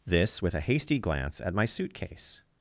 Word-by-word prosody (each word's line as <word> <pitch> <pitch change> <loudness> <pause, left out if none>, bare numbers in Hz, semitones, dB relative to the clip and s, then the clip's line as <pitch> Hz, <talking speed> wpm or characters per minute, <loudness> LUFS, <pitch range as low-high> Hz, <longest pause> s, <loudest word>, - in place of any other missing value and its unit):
This 90 +4 +4
with 90 -3 -1
a 75 - -1
hasty 140 - +2
glance 75 - -2
at 90 - -4
my 105 +3 +3
suitcase. 115 - -2
90 Hz, 185 wpm, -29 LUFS, 85-115 Hz, -, This